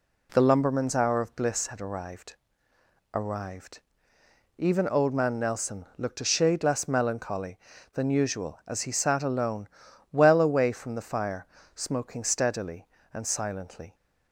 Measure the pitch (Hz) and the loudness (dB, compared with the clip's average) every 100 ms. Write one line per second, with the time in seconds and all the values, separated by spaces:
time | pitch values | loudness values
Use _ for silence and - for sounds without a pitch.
0 | _ _ _ 127 131 135 139 135 131 127 | _ _ _ 4 6 4 2 0 -2 0
1 | 120 120 113 - 120 110 - 101 98 95 | 2 0 -2 -2 -2 -2 -8 -8 -8 -6
2 | 90 90 - - _ _ _ _ _ _ | -8 -12 -18 -20 _ _ _ _ _ _
3 | _ 104 104 104 98 92 - - _ _ | _ -6 -4 -6 -8 -12 -16 -20 _ _
4 | _ _ _ _ _ - 170 180 185 135 | _ _ _ _ _ -4 0 0 2 2
5 | 139 135 127 117 117 113 - 98 90 - | 2 2 0 0 -2 -2 -6 -10 -14 -8
6 | 123 - 127 - 165 170 151 143 - 131 | -8 -4 -2 2 4 4 2 0 0 0
7 | 120 113 - 95 92 95 - - - - | 0 -2 -6 -6 -6 -12 -20 -20 -10 -4
8 | 135 139 135 113 87 - - 113 131 - | 0 2 2 -2 -6 -10 -10 -8 -4 -2
9 | 151 139 143 127 117 107 101 _ - - | 0 0 0 -2 -2 -4 -10 _ -20 -20
10 | _ 135 151 165 160 143 123 117 127 117 | _ 8 8 8 6 4 2 0 -8 -8
11 | - 117 101 92 - - - - - 131 | -4 -4 -4 -6 -12 -20 -20 -12 -4 -4
12 | 117 120 113 - 123 113 95 85 - _ | -4 -8 -4 0 0 0 -8 -10 -16 _
13 | _ 110 110 - 104 95 87 - 82 _ | _ -10 -6 -4 -4 -6 -10 -14 -18 _
14 | _ _ _ | _ _ _